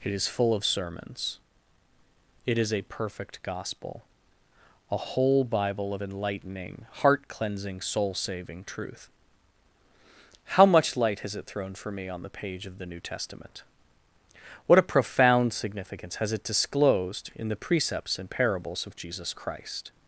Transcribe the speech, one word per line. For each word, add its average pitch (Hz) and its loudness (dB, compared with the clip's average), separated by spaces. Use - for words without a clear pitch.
It 104 -2
is 98 -2
full 117 2
of 101 -4
sermons. - -6
It 117 2
is 110 0
a 101 0
perfect - -8
gospel, - -8
a 104 0
whole 135 2
Bible 101 0
of 98 -4
enlightening, 98 -6
heart 139 4
cleansing, 98 -6
soul 101 0
saving 90 -6
truth. - -10
How - 10
much 170 6
light 113 2
has 101 -8
it 95 -8
thrown 95 -8
for 104 -8
me 98 -6
on 90 -6
the 95 -10
page 95 -8
of 95 -12
the 95 -8
New 87 -10
Testament! - -10
What 180 10
a 180 4
profound 123 6
significance 104 -8
has 107 -2
it 110 -4
disclosed 110 2
in 113 -4
the 107 -2
precepts - -2
and - -10
parables 92 0
of 101 -14
Jesus 87 -10
Christ! - -10